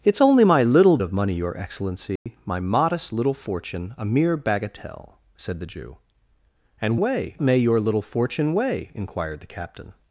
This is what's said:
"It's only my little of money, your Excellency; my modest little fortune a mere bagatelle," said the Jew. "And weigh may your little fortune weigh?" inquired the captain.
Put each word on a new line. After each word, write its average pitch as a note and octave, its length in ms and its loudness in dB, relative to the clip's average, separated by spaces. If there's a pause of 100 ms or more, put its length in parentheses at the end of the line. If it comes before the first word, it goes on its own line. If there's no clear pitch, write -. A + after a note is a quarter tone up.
"It's G#3 160 2
only C4+ 240 8
my E3 200 6
little D#3+ 360 6
of F#2 140 -2
money, G2 200 0
your F2 220 -4
Excellency; F#2+ 880 -8
my F2+ 160 -4
modest C#3 540 -2
little B2+ 200 0
fortune F#2 640 -8
a A2+ 60 -8
mere D3+ 320 0
bagatelle," - 760 -6 (220)
said F2 240 -8
the F2 60 -8
Jew. B1+ 300 -14 (880)
"And A2 160 -2
weigh G3+ 420 -4
may C3 160 2
your A#2 240 2
little G#2+ 200 0
fortune C3+ 520 -2
weigh?" G3 420 -4
inquired E2 460 -8
the - 60 -18
captain. - 460 -14 (180)